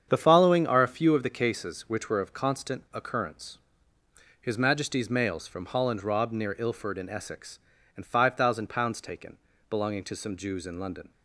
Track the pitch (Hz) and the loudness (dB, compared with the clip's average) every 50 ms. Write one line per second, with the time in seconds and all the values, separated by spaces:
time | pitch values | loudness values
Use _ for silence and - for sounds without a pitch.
0 | _ _ 131 123 - 160 160 175 185 180 175 170 160 - 127 127 127 120 - - | _ _ 0 4 8 8 8 10 10 8 6 4 4 4 4 4 4 4 0 2
1 | 160 160 156 139 123 123 - - 123 117 104 - - 90 80 - - _ 110 110 | 4 4 4 4 2 -2 -2 0 0 0 0 -2 -8 -10 -10 -12 -6 _ -4 -4
2 | - - 110 101 95 - _ - - 135 135 - - - 131 - - _ - 117 | -2 0 0 0 0 -4 _ -2 -2 -2 -2 -2 -6 -8 -8 -8 -10 _ -14 -12
3 | - - - 120 101 78 - _ - - - _ _ _ _ _ _ _ _ _ | -10 -4 -4 -4 -4 -4 -8 _ -16 -16 -16 _ _ _ _ _ _ _ _ _
4 | _ _ _ - _ _ _ _ - 123 110 113 127 131 147 147 143 - - 131 | _ _ _ -20 _ _ _ _ -6 -4 0 2 2 2 2 2 0 -2 -2 -2
5 | 117 98 123 123 120 104 82 80 - - - 92 90 - - 127 127 123 117 101 | 0 0 0 2 2 0 -2 -4 -10 -10 -10 -10 -10 -2 0 0 0 0 -2 -2
6 | 95 107 104 107 117 113 113 110 110 101 98 - 117 117 113 - - 104 95 95 | -2 0 0 0 0 0 -2 -4 -4 -4 -4 -4 -4 -4 -4 -4 -6 -6 -6 -6
7 | 92 92 104 107 - - 80 - - - - _ _ _ _ _ _ _ _ - | -8 -8 -8 -10 -8 -10 -12 -12 -12 -20 -20 _ _ _ _ _ _ _ _ -16
8 | 95 - - 120 123 131 127 - 127 123 117 113 107 - - 120 120 117 107 - | -12 -2 2 4 4 4 2 2 0 2 2 0 -6 -6 -4 -4 -2 -2 -4 -6
9 | - - 87 - - - - _ _ _ _ _ _ _ 110 107 104 107 104 98 | -8 -12 -12 -12 -14 -18 -20 _ _ _ _ _ _ _ -4 -2 -2 -2 -4 -6
10 | 92 - 107 - - 110 98 87 92 101 95 92 85 92 85 87 95 95 92 90 | -8 -8 -10 -8 -6 -8 -8 -6 -6 -6 -6 -6 -8 -8 -8 -8 -8 -8 -8 -10
11 | - - _ _ | -14 -18 _ _